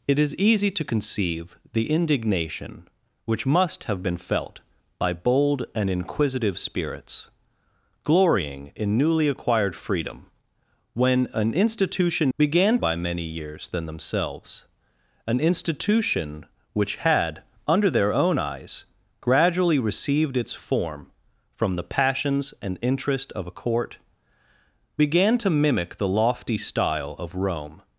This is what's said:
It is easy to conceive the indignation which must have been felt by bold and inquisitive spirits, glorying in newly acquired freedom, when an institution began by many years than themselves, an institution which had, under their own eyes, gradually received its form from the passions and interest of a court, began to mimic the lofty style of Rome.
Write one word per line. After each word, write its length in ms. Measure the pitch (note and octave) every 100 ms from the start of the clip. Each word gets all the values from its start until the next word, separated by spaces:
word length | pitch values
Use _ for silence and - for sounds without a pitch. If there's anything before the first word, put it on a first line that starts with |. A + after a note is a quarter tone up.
| -
It 120 | C#3
is 160 | D3
easy 360 | C3+ G#3 A3 G3+
to 140 | F#3+
conceive 720 | D3+ A2 - - F2+ E2 E2+ - _
the 160 | A2+ A2+
indignation 960 | D#3 E3 C#3 A2+ F#2 D#2+ - - - - _ _ _
which 200 | - A2+
must 400 | C3 D#3+ F3+ -
have 160 | - F#2+
been 160 | F#2 F2
felt 440 | - F#2 C#2+ - _ _ _ _
by 160 | F2+
bold 540 | E2+ B2 C3+ C#3+ C#3 -
and 140 | A2 G2
inquisitive 680 | F2+ F2 - D3 B2 A2 F#2
spirits, 720 | - - D#2 C#2+ - - - _ _ _ _ _ _ _
glorying 680 | - E3+ F#3+ A2+ D2 C#2 C#2+
in 220 | - G#2 A2
newly 300 | D#3 D#3+ D3+
acquired 480 | C3+ - A2+ G2
freedom, 500 | - - F#2 C#2 A#1 - _ _ _ _ _ _
when 340 | A#2 B2+ B2+ B2
an 200 | A#2 A2
institution 800 | D#3 G#3+ - F#3+ - F3 - C#3 -
began 420 | D3+ D#3+ G3 A#3+
by 180 | E2
many 280 | E2+ F2 E2+
years 440 | E2 D#2+ D2+ D#2 -
than 200 | F2 D#2+
themselves, 800 | D#2+ - G#2 D#2 D2 - - _ _ _ _ _ _ -
an 140 | B2
institution 1040 | D#3 F3 - D3+ - A3 G#3+ - D2+ D2+ - _ _
which 240 | G#2 G2+ -
had, 460 | D#3+ C#3 E2 D2 _ _ -
under 220 | F#3 G3+
their 240 | B2 G2+
own 240 | G#2+ F3 C#3+
eyes, 480 | D2 C#2 - - - _ _ _
gradually 580 | - C3 F3 E3+ F3 D3
received 580 | A2 - - C#3+ D#3 B2
its 160 | A#2
form 580 | - - B2 E2 D2+ - _ _ _ _
from 220 | _ G2+ F2+
the 60 |
passions 680 | E2+ - C3+ C3 C#3+ C#3 C#3 -
and 160 | G2 F#2
interest 500 | B2 C3 - C3+ -
of 140 | - F2
a 100 | -
court, 400 | B2 A#2 A#2 - _ _ _ _ _ _ _ _ _ -
began 420 | D3 E3 G3+ A#3+
to 100 | G3
mimic 480 | D3 D3 A2 F2 -
the 120 | G2
lofty 500 | G2+ A2+ B2 - A2
style 560 | - - F2+ D#2 C#2+
of 180 | D2 F2
Rome. 480 | F2+ F#2+ E2 D2+ D#2+ _